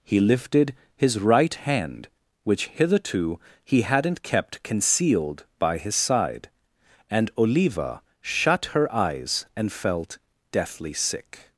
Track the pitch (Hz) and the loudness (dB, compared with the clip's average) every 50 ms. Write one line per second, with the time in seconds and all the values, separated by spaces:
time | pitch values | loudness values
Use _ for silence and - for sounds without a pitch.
0 | _ - 104 101 101 104 123 123 - - - 147 147 139 - _ _ _ _ _ | _ 2 2 4 6 4 4 2 0 0 2 2 2 2 -2 _ _ _ _ _
1 | 139 131 113 104 98 107 117 123 156 170 - - - 143 143 120 85 71 60 57 | 0 2 2 2 4 6 6 6 4 2 -2 -6 -4 -2 -2 -2 -2 -4 -8 -12
2 | 57 - _ _ _ _ _ _ _ 107 104 - - - - - 156 170 202 196 | -16 -20 _ _ _ _ _ _ _ 0 0 0 -2 -10 0 0 2 2 2 0
3 | - - - 95 85 82 85 - _ - _ _ _ - 135 123 107 92 135 139 | 0 -2 -4 -2 -2 -2 -4 -8 _ -20 _ _ _ 2 2 2 2 2 0 0
4 | 143 175 175 - - - - 101 - _ - - - - 113 104 - - - - | 0 -2 -6 -6 -4 -2 -2 -2 -2 _ -16 -16 -8 -6 -4 -2 0 0 0 2
5 | 175 160 117 87 78 76 76 76 - _ _ _ - 82 85 80 - 104 - - | 2 2 2 2 0 -4 -8 -10 -16 _ _ _ -2 -2 -2 -2 -6 -4 -2 -2
6 | - - 131 117 95 65 57 58 - - _ _ _ _ _ _ _ _ _ _ | 0 0 0 0 0 -2 -6 -12 -16 -20 _ _ _ _ _ _ _ _ _ _
7 | _ _ 104 110 110 104 _ - 113 110 123 170 190 160 104 85 69 64 58 - | _ _ 0 0 0 0 _ 0 2 2 4 2 2 0 0 -2 -6 -6 -8 -12
8 | _ _ _ _ - - - - - 156 170 185 - - - 151 151 - 113 113 | _ _ _ _ -12 -6 -4 0 2 2 2 0 -2 -2 0 0 0 0 0 0
9 | 98 82 73 65 62 - - - - _ _ 113 110 104 - - - 101 90 85 | 0 0 -2 -4 -6 -6 -6 -6 -6 _ _ -4 -4 -4 -4 -2 -2 -2 -2 -2
10 | 82 _ - - _ _ _ _ _ _ - 98 82 - - - 80 78 71 - | -4 _ -14 -20 _ _ _ _ _ _ -2 -2 -2 -2 -8 -10 -10 -8 -6 -4
11 | - - - - - _ - - - _ _ | -4 -4 -6 -8 -12 _ -20 -20 -20 _ _